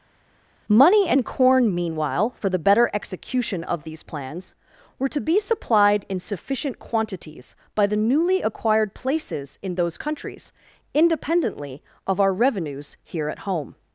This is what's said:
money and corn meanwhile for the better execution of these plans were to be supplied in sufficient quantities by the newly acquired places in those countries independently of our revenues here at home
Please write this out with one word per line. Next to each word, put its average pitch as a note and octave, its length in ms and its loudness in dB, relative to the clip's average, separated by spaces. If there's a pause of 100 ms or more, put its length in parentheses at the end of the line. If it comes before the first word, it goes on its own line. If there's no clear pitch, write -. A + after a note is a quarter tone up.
(680)
money E4 380 6
and C4 160 2
corn B3+ 500 2
meanwhile D#3+ 680 -2
for G3 100 -2
the F3+ 80 -2
better G3+ 340 4
execution G3+ 720 -4
of D#3+ 200 -4
these D#3 180 -8
plans D3 540 -8 (420)
were C4+ 100 -2
to C4 140 -2
be D#4+ 160 2
supplied G#3 720 2
in F#3+ 80 -2
sufficient - 640 -4
quantities G3 720 -6 (220)
by G#3 100 4
the G#3 100 0
newly D4+ 460 2
acquired A3 540 0
places G#3+ 680 -4
in F#3 140 -4
those E3+ 200 0
countries - 560 -8 (400)
independently C#4 920 0 (240)
of F#3+ 120 0
our G3 140 4
revenues F#3 720 -2
here D3+ 260 -4
at - 100 -8
home D#3+ 360 -4 (180)